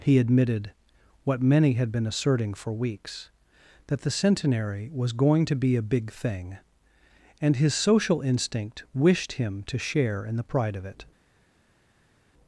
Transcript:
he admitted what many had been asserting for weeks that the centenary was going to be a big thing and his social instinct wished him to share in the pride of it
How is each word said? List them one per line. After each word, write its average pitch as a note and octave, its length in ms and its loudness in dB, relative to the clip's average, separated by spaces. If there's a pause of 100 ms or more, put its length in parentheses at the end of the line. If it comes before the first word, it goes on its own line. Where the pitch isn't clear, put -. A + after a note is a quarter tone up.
he C#3 140 4
admitted A#2+ 540 2 (540)
what C3 180 0
many C#3+ 300 4
had A#2 180 -2
been A2+ 160 -2
asserting A2+ 480 -2
for - 180 -8
weeks A2+ 560 -8 (580)
that C#3+ 140 -4
the - 80 -2
centenary A2+ 840 0
was B2 220 -4
going D3 320 4
to D3+ 100 -2
be B2+ 200 2
a A#2 60 0
big A2 300 -2
thing F#2+ 460 -8 (800)
and D3 180 2
his C#3+ 180 2
social G3+ 460 2
instinct B2 600 -4 (120)
wished E3 380 2
him G2+ 340 -4
to C3 100 -6
share G#2+ 480 -2
in A2+ 120 -4
the A#2 120 -6
pride A2 260 -2
of F#2+ 120 -10
it - 180 -16 (1400)